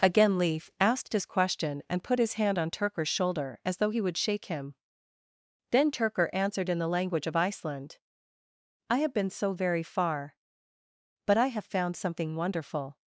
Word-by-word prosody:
Again 195 +1 +7
Leif 165 -2 0
asked 230 +7 +3
his 210 -3 +1
question 160 -6 0
and 180 0 -2
put 250 - +1
his 230 -2 +2
hand 205 -3 +1
on 165 -1 0
Tyrker's 205 -6 -2
shoulder 160 -7 -1
as 185 0 -1
though 210 0 +2
he 230 +1 -1
would 185 -5 -1
shake 205 +1 0
him. 140 -5 -6 1.0
Then 285 +5 +5
Tyrker 220 - +1
answered 190 -1 -1
in 175 - +1
the 165 -1 -1
language 175 -2 0
of 165 - -4
Iceland: 155 -6 -2 0.9
"I 240 +3 +3
have 305 -2 +1
been 200 -5 0
so 195 0 -2
very 175 -3 0
far, 155 -5 -2 0.9
but 205 - +5
I 245 +3 +5
have 225 -6 -5
found 180 -2 -2
something 165 -3 -3
wonderful." 155 -5 -4
180 Hz, 175 wpm, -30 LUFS, 165-205 Hz, 1.0 s, Again